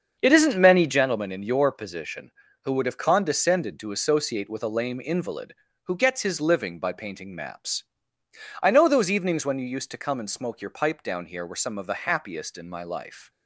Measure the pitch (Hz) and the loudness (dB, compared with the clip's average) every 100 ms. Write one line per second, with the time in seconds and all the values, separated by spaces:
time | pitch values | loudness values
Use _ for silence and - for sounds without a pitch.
0 | _ _ 262 311 311 190 185 185 156 139 | _ _ 6 8 6 8 8 8 6 2
1 | 131 110 98 95 101 131 143 - 101 85 | 2 0 -2 -6 -2 2 2 0 -10 -8
2 | 76 - - _ _ _ 135 131 123 - | -8 -12 -16 _ _ _ -4 -2 -2 -2
3 | - 190 165 131 170 180 117 80 107 101 | 2 2 2 0 2 0 -2 -8 -8 -4
4 | - 151 - 110 101 110 110 113 123 123 | 0 0 0 -6 -6 -6 -4 -2 -4 -6
5 | 135 175 156 76 - - _ _ - 180 | -4 -4 -2 -8 -10 -18 _ _ -8 0
6 | 262 254 202 151 151 165 92 85 90 90 | 0 0 -4 -2 2 2 0 -4 -6 -6
7 | 107 95 95 87 69 - - - _ _ | -12 -12 -12 -10 -10 -10 -8 -8 _ _
8 | _ _ _ - - - 190 247 330 269 | _ _ _ -20 -18 0 4 6 6 4
9 | 180 202 180 160 143 135 127 131 - - | 2 0 0 -2 -2 -4 -4 -8 -8 -10
10 | - 131 104 - 123 - 98 - 156 156 | -6 -6 -6 -8 -8 -8 -12 -4 -4 -2
11 | - 90 82 87 87 87 123 101 92 95 | -6 -6 -8 -10 -8 -6 -6 -6 -6 -6
12 | - 165 107 80 - - 85 87 87 82 | -4 -4 -4 -10 -10 -14 -12 -12 -8 -10
13 | - - - _ | -10 -20 -20 _